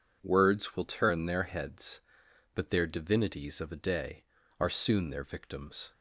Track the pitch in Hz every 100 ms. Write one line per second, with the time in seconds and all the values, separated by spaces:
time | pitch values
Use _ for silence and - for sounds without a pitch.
0 | _ _ 95 92 95 104 - - 87 -
1 | 110 85 82 90 95 90 73 - - -
2 | _ _ _ _ _ - 90 90 82 85
3 | 78 110 107 73 71 - 78 78 95 85
4 | 67 - _ _ _ _ - - - 104
5 | 82 69 73 80 - 73 73 - - _